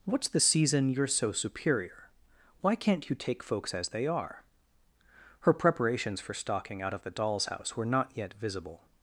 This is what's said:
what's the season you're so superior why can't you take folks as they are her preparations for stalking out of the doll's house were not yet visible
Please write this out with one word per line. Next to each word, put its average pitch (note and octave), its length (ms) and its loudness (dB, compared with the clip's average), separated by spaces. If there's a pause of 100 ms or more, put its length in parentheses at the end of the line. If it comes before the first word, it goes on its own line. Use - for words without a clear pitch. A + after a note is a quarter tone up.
what's B3+ 220 0
the - 120 2
season C#3+ 520 4
you're C3+ 180 2
so A2+ 260 0
superior - 800 -2 (500)
why G3+ 140 4
can't F#3+ 340 2
you C#3+ 60 0
take - 280 -4
folks - 320 -4
as F2+ 140 -4
they A#2 180 -4
are D3+ 380 -6 (960)
her E3 120 6
preparations A#2+ 680 2
for - 120 -10
stalking G2 480 -6
out F#2+ 120 -4
of G2 100 -8
the F#2+ 80 -8
doll's G#2+ 360 -2
house - 300 -8
were A2+ 80 -2
not B2+ 320 0
yet G2+ 180 -6
visible F#2+ 500 -8 (180)